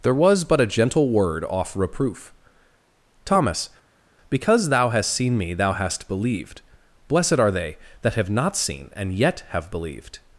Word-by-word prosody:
There 125 - +3
was 185 +5 +5
but 160 -3 +3
a - - +5
gentle 120 +7 +2
word 95 -8 +1
off 95 -1 -4
reproof: 95 -3 -4 0.9
"Thomas, - - +1 0.6
because 210 - +3
thou 125 -2 +4
hast 110 -3 +1
seen 125 -1 +1
me 90 -5 -3
thou 95 +1 +1
hast 95 -2 -4
believed; 105 +2 -5 0.5
blessed 170 +2 +3
are 105 - +4
they 95 -1 -5 0.2
that - - 0
have 110 -4 -2
not 105 - 0
seen 70 +1 -2
and 100 -3 -6
yet - - +1
have 85 +1 -6
believed." 80 -5 -10
105 Hz, 160 wpm, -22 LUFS, 95-130 Hz, 0.9 s, was